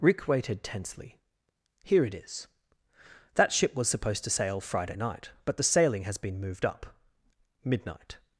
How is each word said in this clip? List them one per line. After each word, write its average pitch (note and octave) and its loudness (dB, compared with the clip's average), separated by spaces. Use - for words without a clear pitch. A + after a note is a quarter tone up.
Rick F3+ 4
waited B2 0
tensely. - -10
"Here F3+ 6
it G#2 -4
is. - -14
That - 6
ship - 2
was B2 0
supposed G#2+ -2
to - -4
sail G2 -2
Friday F#2+ -4
night, G#2 -6
but - -2
the C#3+ -2
sailing C3 4
has G2+ -4
been F#2+ -6
moved F#2+ -4
up. - -6
midnight." A2 -4